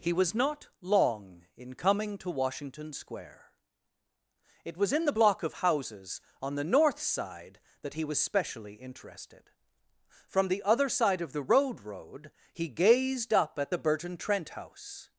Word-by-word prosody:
He 170 0 0
was 185 +1 +2
not 280 +6 -1
long 105 - +1
in 125 +1 -13
coming 200 +4 0
to 180 - -6
Washington 140 +2 -5
Square. - - -12 1.1
It 165 - -8
was 200 +5 +1
in 305 +2 +2
the 290 -6 +1
block 210 -5 +4
of 160 +2 -5
houses 110 - -1 0.2
on 135 +1 -4
the 145 +4 -3
north 300 +2 +5
side - - -4 0.2
that - - -8
he 160 0 -3
was 150 -1 0
specially 110 - -2
interested. 130 +3 -15 0.8
From 190 0 +1
the 190 +2 -1
other 235 +6 +3
side 195 -6 +2
of 165 - -7
the 150 - -3
road 265 - +2
road 105 - -13 0.2
he 165 -1 -5
gazed 235 - +3
up 160 -7 +2
at 140 +5 -3
the 180 - -1
Burton 165 +3 -1
Trent 195 -3 -2
house. - - -12
175 Hz, 160 wpm, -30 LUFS, 140-210 Hz, 1.1 s, north